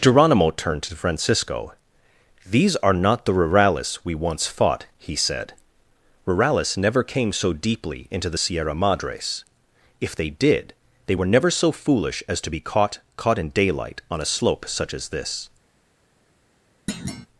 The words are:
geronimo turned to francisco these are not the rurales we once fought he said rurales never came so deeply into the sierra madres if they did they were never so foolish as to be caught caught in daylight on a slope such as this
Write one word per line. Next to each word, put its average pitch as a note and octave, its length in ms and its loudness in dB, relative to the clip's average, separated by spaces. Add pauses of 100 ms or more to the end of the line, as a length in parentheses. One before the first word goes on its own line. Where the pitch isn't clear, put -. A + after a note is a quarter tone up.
geronimo C3 480 6
turned D#2 320 -4
to - 140 -12
francisco - 760 -2 (720)
these D3 340 2
are G2 160 4
not G2 320 2
the G2 100 2
rurales F2+ 680 4
we F2 120 -4
once D#2+ 320 -4
fought - 400 0 (100)
he - 180 -10
said - 380 -4 (720)
rurales G2 500 2
never A2+ 280 2
came A#2 280 -2
so F#2 220 -2
deeply D#2 560 -6
into F#2 180 -4
the E2 120 -4
sierra D#2 400 -4
madres D#2 680 -2 (560)
if - 140 -6
they D#2+ 140 -4
did B2+ 440 0 (340)
they F#2+ 100 0
were F#2 100 0
never C3 240 4
so E3 240 0
foolish F#2 560 -2
as F2 140 -4
to D#2+ 80 -8
be D#2+ 100 -6
caught - 400 0 (180)
caught A2+ 220 0
in D#2+ 120 -4
daylight D2 600 0
on E2 100 -4
a D2 60 -6
slope - 420 -2
such - 260 -6
as - 160 -10
this - 400 -8 (1900)